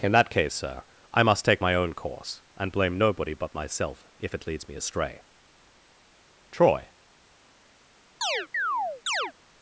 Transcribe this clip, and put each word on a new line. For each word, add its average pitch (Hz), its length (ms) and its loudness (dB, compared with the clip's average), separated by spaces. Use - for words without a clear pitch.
"In 101 120 2
that 117 180 6
case, 78 240 0
sir, 65 280 -8
I 117 80 4
must 110 240 4
take 104 180 4
my 90 140 4
own 90 180 2
course, - 480 -10
and 95 140 -4
blame 92 260 0
nobody 92 380 2
but 78 180 -6
myself 76 540 -6
if - 140 -6
it - 140 -8
leads 80 220 -6
me 73 80 -12
astray." - 460 -4
Troy 90 380 4